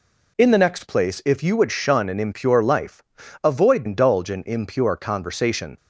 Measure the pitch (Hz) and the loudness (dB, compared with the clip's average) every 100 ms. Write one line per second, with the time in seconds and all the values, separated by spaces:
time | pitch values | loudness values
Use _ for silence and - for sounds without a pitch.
0 | _ _ _ - 247 214 180 - - 113 | _ _ _ 2 4 6 4 0 -4 0
1 | 92 - 143 135 165 226 131 - - 135 | 0 -2 -2 0 0 0 0 0 0 0
2 | 98 95 107 - 131 123 110 139 76 _ | 0 -4 -4 -2 2 2 2 0 -4 _
3 | _ _ - - 156 131 214 247 107 101 | _ _ -20 -2 -2 2 2 2 -2 0
4 | 131 98 92 95 - 117 104 - 117 87 | 2 2 -2 -8 -6 -6 -6 -2 -2 -2
5 | - 101 87 - 120 113 80 60 | -4 -6 -6 -2 -2 -2 -10 -14